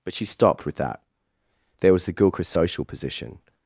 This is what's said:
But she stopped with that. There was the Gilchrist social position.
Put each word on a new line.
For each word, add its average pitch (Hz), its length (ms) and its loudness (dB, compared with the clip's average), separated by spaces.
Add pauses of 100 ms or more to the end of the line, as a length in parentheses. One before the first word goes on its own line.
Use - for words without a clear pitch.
But 90 100 -10
she - 120 -4
stopped 101 420 2
with 73 120 -6
that. 65 240 -6 (760)
There 92 140 6
was 90 120 2
the 90 80 -4
Gilchrist 92 400 0
social - 340 0
position. - 540 -10 (260)